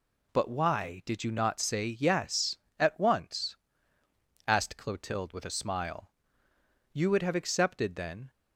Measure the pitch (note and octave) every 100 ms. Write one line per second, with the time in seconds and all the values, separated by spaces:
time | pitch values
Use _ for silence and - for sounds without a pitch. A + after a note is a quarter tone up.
0 | _ _ _ B2 - B2 E3 B2 F2+ F2+
1 | - A2 A#2 A2 A2+ - - G#2+ A2+ A#2
2 | D3 F#3 G2+ - - - _ - D#3 -
3 | F3+ G2+ E2+ - - - _ _ _ _
4 | _ _ _ _ - G#2+ - - - F#2+
5 | - G#2 F#2 F#2 F2+ - - F#2 E2+ -
6 | - _ _ _ _ _ _ _ _ D3
7 | F#3 G3 F3+ E3+ - - F#3 - G#2 F2
8 | E2+ F#2+ C3+ _ _